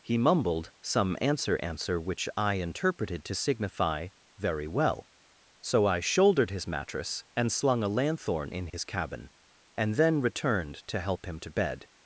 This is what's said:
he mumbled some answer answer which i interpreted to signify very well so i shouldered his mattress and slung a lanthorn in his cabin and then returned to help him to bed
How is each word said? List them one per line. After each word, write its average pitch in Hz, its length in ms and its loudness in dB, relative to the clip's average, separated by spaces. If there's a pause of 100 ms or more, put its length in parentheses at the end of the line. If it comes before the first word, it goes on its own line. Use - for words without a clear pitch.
he 117 160 0
mumbled 117 540 2 (100)
some 95 400 2
answer 139 400 2
answer 85 400 -2
which 87 340 -4
i 104 200 2
interpreted 90 680 -2
to 101 120 -6
signify 92 720 -2 (260)
very 80 320 -2
well 110 440 -2 (500)
so 110 240 4
i 92 140 4
shouldered 175 500 4
his 95 180 -4
mattress 71 560 -6 (120)
and 120 160 2
slung 123 320 0
a 101 60 0
lanthorn 107 640 0
in 92 140 -6
his 82 180 -8
cabin 65 460 -6 (480)
and 107 160 0
then 156 260 4
returned 104 580 -2 (100)
to 98 140 -4
help 92 260 -4
him 82 140 -8
to 80 100 -12
bed 76 360 -2 (180)